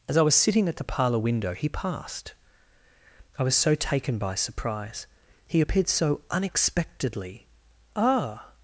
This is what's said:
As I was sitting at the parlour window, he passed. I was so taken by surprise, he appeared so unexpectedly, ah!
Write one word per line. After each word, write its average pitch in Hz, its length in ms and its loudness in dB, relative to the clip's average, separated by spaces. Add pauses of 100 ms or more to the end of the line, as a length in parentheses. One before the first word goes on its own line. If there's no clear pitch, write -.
As 143 100 2
I 165 60 8
was 151 120 6
sitting 208 320 4
at 165 100 -4
the - 60 -8
parlour 123 360 0
window, 110 340 0
he 147 160 -4
passed. - 640 -8 (1040)
I 131 40 0
was 127 140 2
so 151 180 4
taken 135 440 -2
by 95 160 -2
surprise, 107 720 -6 (380)
he 165 160 2
appeared 180 300 2
so 147 420 0
unexpectedly, 127 1160 -4 (500)
ah! 208 520 0 (140)